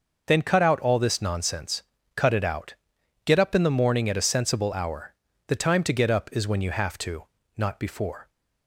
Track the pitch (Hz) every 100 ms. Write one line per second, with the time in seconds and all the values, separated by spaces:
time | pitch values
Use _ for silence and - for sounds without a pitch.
0 | _ _ - 156 - 185 170 151 123 123
1 | 117 - 95 87 - 82 - - _ _
2 | _ - 135 110 92 76 - - _ _
3 | _ _ - 156 196 190 170 131 123 120
4 | 113 98 - 127 120 113 104 95 87 73
5 | - _ _ _ - 139 165 180 170 123
6 | 117 110 - 120 104 101 92 85 95 -
7 | - 80 - _ _ - 104 - 101 -
8 | 98 - - _ _ _